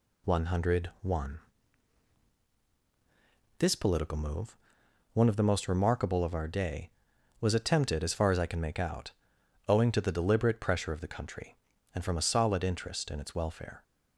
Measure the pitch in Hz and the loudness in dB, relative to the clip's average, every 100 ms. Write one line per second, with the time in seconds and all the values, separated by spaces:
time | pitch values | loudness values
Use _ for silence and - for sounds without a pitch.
0 | _ _ - 85 82 87 87 87 85 - | _ _ 0 0 2 0 2 0 0 -6
1 | 92 85 69 76 _ _ _ _ _ _ | -2 -2 -2 -10 _ _ _ _ _ _
2 | _ _ _ _ _ _ _ _ _ _ | _ _ _ _ _ _ _ _ _ _
3 | _ _ _ _ _ _ 95 - 104 85 | _ _ _ _ _ _ 0 2 0 0
4 | 78 76 76 80 107 - _ _ _ _ | 0 -4 -4 -4 -8 -14 _ _ _ _
5 | _ - 117 104 104 101 - 90 101 123 | _ 2 4 4 2 2 0 2 2 2
6 | 95 90 85 85 80 98 90 78 82 _ | 0 0 0 -2 -4 -4 -4 -6 -10 _
7 | _ _ _ _ 110 113 - 165 135 80 | _ _ _ _ 0 0 2 2 2 0
8 | 85 - 104 90 85 85 78 - 85 62 | -2 2 2 2 0 -2 -4 -4 -6 -6
9 | - _ _ _ _ _ - 107 120 110 | -14 _ _ _ _ _ 2 4 4 2
10 | 98 85 90 110 117 110 - 90 - 78 | 0 0 2 4 2 0 0 0 -2 -6
11 | - - 78 - - _ _ _ _ 92 | -8 -10 -10 -12 -14 _ _ _ _ -6
12 | 92 85 - 117 113 95 92 87 - - | -2 -2 2 2 2 2 0 -4 -6 -10
13 | - 73 69 87 80 - - - _ _ | -8 -8 -6 -4 -4 -6 -16 -16 _ _
14 | _ | _